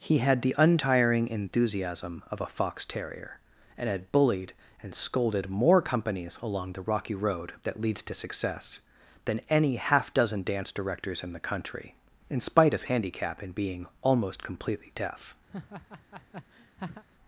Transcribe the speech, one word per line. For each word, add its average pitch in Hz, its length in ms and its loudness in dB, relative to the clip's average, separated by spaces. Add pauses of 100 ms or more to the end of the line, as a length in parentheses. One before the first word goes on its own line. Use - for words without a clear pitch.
He 156 140 4
had 131 240 4
the 127 160 2
untiring 131 680 6
enthusiasm 98 1040 -2
of 101 100 -6
a 92 60 -4
fox - 380 -2
terrier, 87 520 -8 (400)
and 123 100 -4
had 98 240 -4
bullied 113 420 4 (280)
and 95 140 -10
scolded 104 520 0
more 120 320 6
companies 101 640 -2
along 95 320 -4
the 95 80 -8
rocky 107 320 -2
road 95 480 -2
that - 180 -4
leads 110 220 0
to - 140 -6
success - 640 -4 (460)
than 110 220 -2
any 151 280 4
half - 360 2
dozen 107 300 2
dance 98 300 -2
directors 95 500 -6
in 90 120 -10
the 82 60 -10
country, - 540 -8 (380)
in 131 100 -2
spite 160 320 6
of 101 120 -2
handicap 98 580 -2
in 92 80 -10
being 92 340 -4 (160)
almost 123 400 2
completely - 540 -6
deaf. - 400 -8 (1900)